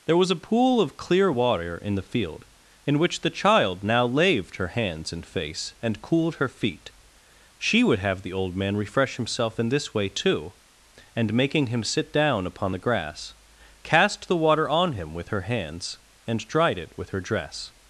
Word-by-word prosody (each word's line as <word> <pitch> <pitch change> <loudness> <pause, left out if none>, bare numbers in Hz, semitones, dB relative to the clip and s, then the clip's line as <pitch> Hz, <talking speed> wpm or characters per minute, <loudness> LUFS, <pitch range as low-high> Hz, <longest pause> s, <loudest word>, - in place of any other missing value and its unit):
There 160 +2 +4
was 185 +1 +4
a 175 -4 -2
pool 245 +1 +4
of 140 -9 -2
clear 190 +1 +3
water 120 - 0
in 100 +2 -4
the 95 -1 -6
field, 105 -10 -4 0.4
in 145 +1 +3
which 175 +1 +1
the 165 - +1
child 190 - +3
now 120 +4 +3
laved 125 - +2
her 95 -3 -4
hands 90 -8 -3
and 85 -1 -10
face, - - -6
and 110 -2 -3
cooled 165 -1 0
her - - 0
feet. - - -6 0.7
She 230 +3 +4
would 115 - +4
have 95 -1 -1
the 90 - -9
old 95 -1 -4
man 100 +1 -1
refresh 105 +7 0
himself 115 -1 -3
in 115 0 0
this 145 -2 -1
way 100 -2 +1
too; 100 - -1 0.6
and 110 -2 0
making 140 +4 +3
him 120 -1 -3
sit 155 +9 -2
down 145 -10 +2
upon 95 +2 -4
the 95 0 -7
grass, 80 -10 -3 0.5
cast 205 +5 +4
the 185 - +2
water 155 -2 +4
on 165 +4 +3
him 85 - -9
with 85 0 -10
her 105 -3 -3
hands, 90 -6 -5 0.3
and 110 -2 -3
dried 155 - +2
it 80 - -10
with - - -10
her - - -4
dress. - - -5
120 Hz, 195 wpm, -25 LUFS, 95-155 Hz, 0.7 s, There